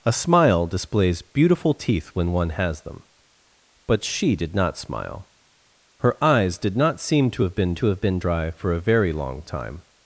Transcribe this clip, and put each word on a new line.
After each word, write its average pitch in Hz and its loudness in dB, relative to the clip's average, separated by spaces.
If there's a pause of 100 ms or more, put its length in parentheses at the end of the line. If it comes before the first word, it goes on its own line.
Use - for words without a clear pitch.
A 117 2
smile 135 4
displays 92 0
beautiful 165 2
teeth - -2
when 87 0
one 87 0
has 82 -4
them; - -16 (840)
but 110 0
she 147 0
did 82 -6
not 92 0
smile. 50 -10 (720)
Her 120 0
eyes 110 2
did 101 -2
not 135 0
seem 143 2
to 117 -2
have 92 0
been 90 0
to 113 -2
have 95 0
been 95 0
dry 82 -2
for 87 -4
a 85 -2
very 104 2
long 71 -6
time. 65 -10 (240)